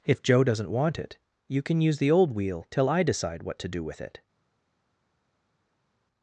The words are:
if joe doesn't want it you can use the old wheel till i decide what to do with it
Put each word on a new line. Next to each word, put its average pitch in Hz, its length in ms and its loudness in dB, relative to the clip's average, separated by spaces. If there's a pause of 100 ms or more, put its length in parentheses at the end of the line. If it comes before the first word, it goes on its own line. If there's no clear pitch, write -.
if - 200 2
joe 127 200 6
doesn't 110 280 -2
want 139 260 -2
it - 220 -12 (280)
you 135 140 -2
can 165 180 0
use 160 200 2
the 139 100 2
old 170 220 4
wheel 95 380 -4
till 135 180 0
i 165 140 0
decide 90 400 -2
what 90 160 -8
to - 100 -8
do 87 160 -6
with 76 160 -10
it - 220 -14 (2000)